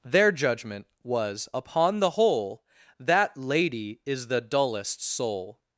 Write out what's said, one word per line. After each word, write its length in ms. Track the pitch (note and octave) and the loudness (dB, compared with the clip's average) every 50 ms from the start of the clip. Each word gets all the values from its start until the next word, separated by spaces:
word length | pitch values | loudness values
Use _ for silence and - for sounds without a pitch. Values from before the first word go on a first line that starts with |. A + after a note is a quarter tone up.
| _ | _
Their 280 | B2+ C3 F#3 G#3 G#3 | 2 4 6 6 4
judgment 560 | F#3 C3+ C#3+ C3 A#2 A2+ - A2 G2+ G2+ G#2 _ _ _ _ | 4 2 0 0 0 -2 -6 -10 -10 -10 -12 _ _ _ _
was, 440 | A#2+ B2 A#2 G#2+ G#2 G2+ G#2+ - - | -2 -2 0 0 -2 -4 -8 -10 -6
upon 460 | - B2+ - - - E3 E3 F3+ G#3 G#3 | -8 -8 -8 -2 0 2 2 2 2 2
the 120 | G3 F3 | 0 0
whole, 520 | E3 G#3 A3+ A3 D#3+ A#2 G2+ G2 A2 - _ _ _ _ _ _ _ _ | 2 4 4 4 4 0 -2 -6 -10 -12 _ _ _ _ _ _ _ _
That 380 | B2+ C#3+ E3+ G3 G#3 - - | 0 2 4 4 2 0 -2
lady 640 | C#3 C3 C3 C#3 D#3+ F3+ E3 A#2+ A2+ G#2+ G#2 A2 _ _ | -8 -4 0 0 2 0 0 -2 -6 -8 -8 -10 _ _
is 220 | C#3+ C#3 C3 B2 | -6 -6 -6 -4
the 140 | A#2 B2+ A#2+ | -2 -2 -2
dullest 640 | A#2 A2 C#3+ C#3 C#3 B2+ A2 G2+ G2+ - - - | -2 0 0 2 2 2 -2 -4 -6 -6 -8 -6
soul! 560 | - - - - B2+ A2+ G#2 F#2+ F#2 G2+ A2+ _ _ _ _ | -6 -6 -4 -4 -4 -4 -4 -4 -8 -10 -16 _ _ _ _